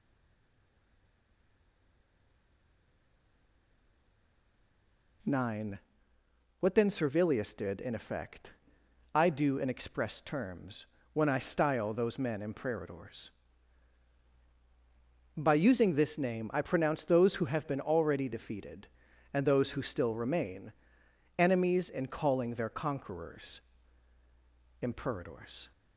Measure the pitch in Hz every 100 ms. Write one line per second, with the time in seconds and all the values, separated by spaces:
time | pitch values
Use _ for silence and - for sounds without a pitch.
0 | _ _ _ _ _ _ _ _ _ _
1 | _ _ _ _ _ _ _ _ _ _
2 | _ _ _ _ _ _ _ _ _ _
3 | _ _ _ _ _ _ _ _ _ _
4 | _ _ _ _ _ _ _ _ _ _
5 | _ _ - 139 120 107 107 98 _ _
6 | _ _ _ _ _ _ 185 208 202 -
7 | 151 151 180 123 104 - 101 98 127 110
8 | - 92 - - - - _ _ _ _
9 | _ 151 175 135 147 135 135 123 - -
10 | 113 - - 147 95 90 90 104 - _
11 | _ 151 151 127 - - 151 127 107 110
12 | 117 123 127 104 104 104 135 107 90 85
13 | - - - _ _ _ _ _ _ _
14 | _ _ _ _ _ _ _ _ _ _
15 | _ _ _ - 151 151 196 254 214 147
16 | 147 - 131 113 110 147 - 175 156 160
17 | - 175 196 - 139 151 - 139 151 160
18 | 151 139 135 110 - 101 - 87 - _
19 | _ _ _ 143 139 139 135 - 123 -
20 | 120 110 117 170 104 98 104 - _ _
21 | _ _ _ - 175 185 180 180 170 143
22 | 131 - 151 131 120 117 113 - 156 139
23 | - 87 80 - - - _ _ _ _
24 | _ _ _ _ _ _ _ _ 123 117
25 | 143 101 82 69 - - - _ _